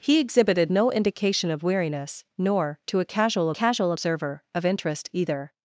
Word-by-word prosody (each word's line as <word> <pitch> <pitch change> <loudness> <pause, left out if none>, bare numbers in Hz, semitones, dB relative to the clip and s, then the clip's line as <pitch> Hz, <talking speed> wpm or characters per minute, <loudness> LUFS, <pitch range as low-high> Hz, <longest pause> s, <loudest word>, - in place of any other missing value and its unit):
He 300 +2 +5
exhibited 205 - +3
no 210 +7 +4
indication 200 -5 +1
of 155 -2 -4
weariness, 160 -6 -2
nor, 185 -6 -1
to 190 - 0
a 180 - 0
casual 210 -5 +1
casual 210 -1 +1
observer, 155 -4 -3
of 175 0 -3
interest 175 -5 -2
either. 150 -5 -3
180 Hz, 155 wpm, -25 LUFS, 160-205 Hz, -, He